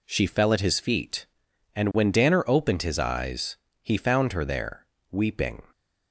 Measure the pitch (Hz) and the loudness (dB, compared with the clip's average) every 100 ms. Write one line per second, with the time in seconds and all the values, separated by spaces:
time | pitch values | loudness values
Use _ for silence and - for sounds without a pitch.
0 | - - 92 - 107 107 98 - - 113 | -6 -2 0 2 2 4 2 0 -2 -2
1 | - - - _ _ _ _ - 104 107 | -4 -12 -12 _ _ _ _ -2 0 2
2 | 104 104 135 180 - 143 147 90 87 76 | 4 4 4 2 2 0 2 -2 -2 -2
3 | 62 62 64 62 - - _ _ - 107 | -2 -2 -4 -6 -10 -12 _ _ -4 -2
4 | 123 127 127 85 71 67 53 - _ _ | 0 0 0 -2 -2 -4 -6 -12 _ _
5 | _ 95 107 104 64 57 - _ _ _ | _ -2 -2 -2 -6 -6 -18 _ _ _
6 | _ | _